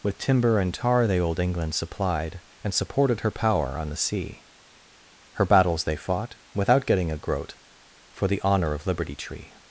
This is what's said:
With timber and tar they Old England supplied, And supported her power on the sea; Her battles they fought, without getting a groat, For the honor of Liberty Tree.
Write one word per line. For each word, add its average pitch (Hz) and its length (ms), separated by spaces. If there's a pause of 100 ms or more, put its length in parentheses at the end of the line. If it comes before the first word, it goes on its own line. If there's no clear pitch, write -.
With 101 140
timber 120 420
and 92 140
tar 123 320
they 95 140
Old 85 200
England 87 360
supplied, 82 680 (220)
And 101 100
supported 127 480
her 107 100
power 78 460
on 76 120
the 73 60
sea; - 500 (880)
Her 101 120
battles 90 380
they 78 120
fought, 95 420 (160)
without 120 320
getting 92 260
a 78 60
groat, 76 380 (560)
For - 160
the 98 140
honor 95 320
of 73 140
Liberty 82 280
Tree. - 380 (160)